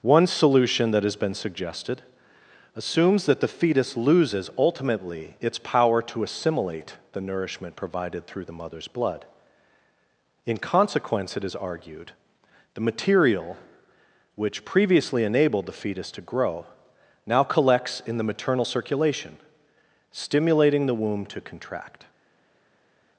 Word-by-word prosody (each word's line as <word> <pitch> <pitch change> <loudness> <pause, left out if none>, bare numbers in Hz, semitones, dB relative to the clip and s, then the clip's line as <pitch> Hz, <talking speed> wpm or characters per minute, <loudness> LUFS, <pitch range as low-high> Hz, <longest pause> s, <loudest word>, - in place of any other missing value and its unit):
One 150 +9 +7
solution 130 -8 +4
that 105 -1 +2
has 105 0 0
been 100 -2 -3
suggested 90 -5 -7 0.7
assumes 180 +3 +2
that 145 - +4
the - - +1
fetus 140 -6 0
loses 120 - +3
ultimately 110 - -1
its 115 - -3
power 120 -2 +3
to 115 -1 -6
assimilate 90 - -3 0.2
the 100 - -6
nourishment 95 -2 -7
provided 90 -1 -7
through 95 -2 -11
the 80 - -15
mother's 80 -1 -12
blood. - - -4 1.2
In 115 -1 -2
consequence, 115 - 0
it - - -5
is 95 - -6
argued, 85 -4 -10 0.6
the - - -11
material 115 - +2 0.8
which 105 0 -5
previously 175 - +3
enabled 110 -1 +2
the - - -8
fetus 95 -3 -7
to - - -13
grow - - -3 0.6
now 125 +5 +4
collects 125 -4 +2
in 115 +1 -4
the 110 - -2
maternal 120 +3 -1
circulation, 140 +5 -2 0.8
stimulating 145 -2 +3
the 125 - +1
womb 105 -2 -3
to - - -11
contract. - - -14
115 Hz, 125 wpm, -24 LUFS, 95-145 Hz, 1.2 s, One